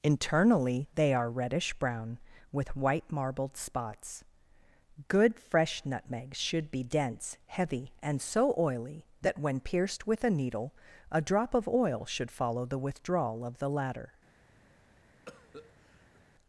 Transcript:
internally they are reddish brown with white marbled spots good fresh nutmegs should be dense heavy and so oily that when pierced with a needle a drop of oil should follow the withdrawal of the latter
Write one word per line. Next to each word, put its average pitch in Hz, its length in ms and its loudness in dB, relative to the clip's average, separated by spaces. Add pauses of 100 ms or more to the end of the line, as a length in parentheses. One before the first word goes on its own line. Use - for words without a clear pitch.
internally 143 920 4
they 147 180 6
are 120 160 2
reddish 123 460 -2
brown 117 420 -4 (340)
with 139 240 -2
white 135 360 2
marbled 135 440 -4
spots - 680 -8 (840)
good 220 300 6
fresh - 460 0
nutmegs 131 540 -6
should 160 320 -2
be 131 100 -2
dense 123 640 -2
heavy 135 560 -4
and 147 180 -2
so 247 380 2
oily 147 480 -2 (160)
that 196 160 0
when 143 220 0
pierced - 480 -2
with 220 160 0
a 240 80 4
needle 127 420 -2 (380)
a 160 100 2
drop 202 320 2
of 233 140 2
oil 202 400 2
should - 240 -4
follow 123 340 -2
the 131 160 -4
withdrawal 135 640 -2
of 120 140 -10
the 139 100 -2
latter 135 460 -4 (2250)